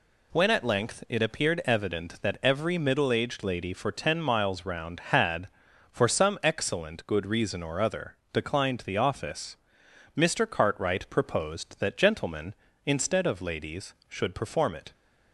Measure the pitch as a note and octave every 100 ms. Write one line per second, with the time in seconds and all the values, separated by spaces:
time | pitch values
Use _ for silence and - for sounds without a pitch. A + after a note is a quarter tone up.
0 | _ _ _ D#3 G3 A3+ A#2+ G2+ A2 -
1 | - A#2 A2 - D3+ E3+ - A2+ G2+ E2
2 | F2 - G#2 F#2+ C3 C#3 E3 F3 C#3+ C3+
3 | C#3 A#2 A#2+ - G2+ F2 F2+ F#2 G#2+ -
4 | D#3 E3 D3+ A2+ G2+ F2+ F#2 E2+ E2 F2
5 | - C#3+ F#2+ E2 F#2+ _ _ - _ -
6 | A#2+ - G3 G3+ D3+ - - F#2 D#2 E2
7 | - G#2 F#2+ A2+ G#2 F2+ E2 E2+ A2 D2
8 | - - _ A#2 - D3 C3+ B2 - G2
9 | C3+ - D2 - - - _ _ - -
10 | - - E3 - A3+ - G#2+ - F2+ F#2
11 | - - - G2 D#2 D#2+ - - G2+ -
12 | F#3+ A2 F#2 D#2 E2 - _ _ - C#3+
13 | - F#3 F3 G2 F2+ D#2+ D#2 E2+ - _
14 | _ - G2+ - A2+ E3 C#3 E2 - _
15 | _ _ _